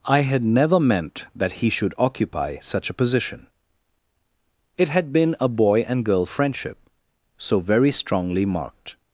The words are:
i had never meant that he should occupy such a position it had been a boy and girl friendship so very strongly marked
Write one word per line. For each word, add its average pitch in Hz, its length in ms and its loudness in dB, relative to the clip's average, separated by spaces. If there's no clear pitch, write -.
i 139 160 2
had 135 220 0
never 139 360 4
meant 104 460 0
that - 260 -4
he 117 80 2
should 101 280 -2
occupy 82 600 -2
such - 300 -6
a - 40 -10
position - 560 -2
it 180 120 2
had 160 220 0
been 160 300 2
a 131 80 2
boy 110 320 4
and 120 240 -4
girl 92 200 2
friendship - 520 -4
so 104 220 0
very 110 320 2
strongly 92 540 0
marked 85 500 -6